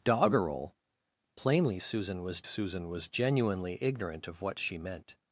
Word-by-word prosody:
"Doggerel?" - - +4 0.6
Plainly 135 - +4
Susan 100 -1 -2
was 90 -1 -4
Susan 95 -4 -4
was 85 -1 -6
genuinely 105 -8 +2
ignorant 95 -13 -2
of 85 0 -11
what 95 0 -3
she 90 - -1
meant. 90 0 -10
95 Hz, 135 wpm, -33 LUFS, 85-110 Hz, 0.6 s, Doggerel